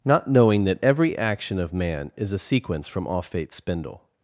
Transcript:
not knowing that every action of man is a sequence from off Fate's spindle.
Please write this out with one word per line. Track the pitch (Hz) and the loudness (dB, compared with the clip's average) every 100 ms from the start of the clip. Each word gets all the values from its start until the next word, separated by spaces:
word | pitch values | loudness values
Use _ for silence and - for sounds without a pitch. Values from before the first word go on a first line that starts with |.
not | 135 151 - | 4 2 4
knowing | 131 113 104 | 6 6 6
that | 98 92 | 2 2
every | 131 143 165 - | 2 2 0 0
action | 110 101 - 95 | -4 -4 -4 -4
of | 85 | -2
man | 90 87 76 73 - | -2 -2 -4 -8 -6
is | 101 | -6
a | 98 | -4
sequence | - 131 - 80 73 | -2 -2 -2 -6 -6
from | 95 90 | -8 -4
off | 90 - | -6 -4
Fate's | 90 76 | -8 -8
spindle. | - - 87 71 - _ _ | -8 -6 -6 -6 -14 _ _